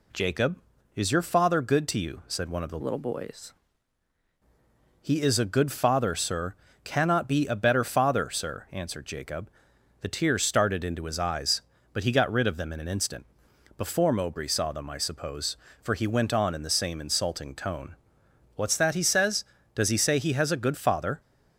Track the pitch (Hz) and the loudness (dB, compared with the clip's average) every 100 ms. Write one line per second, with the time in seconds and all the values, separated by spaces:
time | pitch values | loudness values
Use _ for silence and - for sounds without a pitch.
0 | _ - 92 90 127 180 _ _ _ - | _ -2 -2 0 -2 -2 _ _ _ -4
1 | 98 156 170 170 175 170 123 143 156 113 | 0 0 2 2 4 2 2 2 2 -4
2 | 78 - - - 85 87 82 80 98 113 | -4 -8 -8 -6 -4 -4 -4 -6 -4 -4
3 | 123 - - - - _ _ _ _ _ | -4 -6 -8 -14 -20 _ _ _ _ _
4 | _ _ _ _ _ _ _ _ _ _ | _ _ _ _ _ _ _ _ _ _
5 | - 151 143 117 107 127 143 - 123 135 | 0 2 4 2 2 2 2 4 4 4
6 | 113 85 - 85 87 - - _ - 143 | 2 -2 -2 -2 -4 -8 -20 _ -4 0
7 | 165 170 135 143 147 107 120 123 117 127 | 2 2 2 0 0 2 4 4 2 4
8 | 135 123 73 - 82 55 - 92 87 73 | 4 4 0 -4 -6 -8 -10 -8 -8 -10
9 | 69 73 67 73 110 _ _ _ _ _ | -10 -10 -6 -8 -8 _ _ _ _ _
10 | - - 165 113 - 117 104 95 87 85 | -8 0 2 2 2 4 4 2 -2 -4
11 | 80 80 87 78 71 - _ _ _ 107 | -4 -2 -2 -2 -2 -2 _ _ _ -2
12 | 117 127 120 113 113 82 80 80 82 98 | 2 2 2 2 0 0 -6 -6 -4 -2
13 | - 62 - _ _ _ _ - 101 - | -4 -6 -14 _ _ _ _ -8 -4 2
14 | 170 110 87 80 76 - 80 76 71 71 | 2 2 0 -4 -4 -2 -2 -4 -10 -6
15 | - 80 78 71 - - - - - 107 | -6 -6 -8 -6 -6 -8 -18 -12 -4 0
16 | 107 117 113 117 101 80 76 - 92 80 | 2 2 2 2 2 0 -2 0 0 -4
17 | 73 - 90 82 71 69 - 80 69 - | -4 0 0 -4 -10 -6 -6 -6 -10 -16
18 | _ _ _ _ _ - 107 - 160 165 | _ _ _ _ _ -4 -2 2 2 2
19 | 170 190 202 208 - _ _ - 107 113 | 2 2 2 -2 -6 _ _ 0 2 2
20 | - 147 156 135 147 160 120 147 127 85 | 2 2 2 0 0 0 0 2 2 2
21 | 85 147 _ _ _ | -2 -6 _ _ _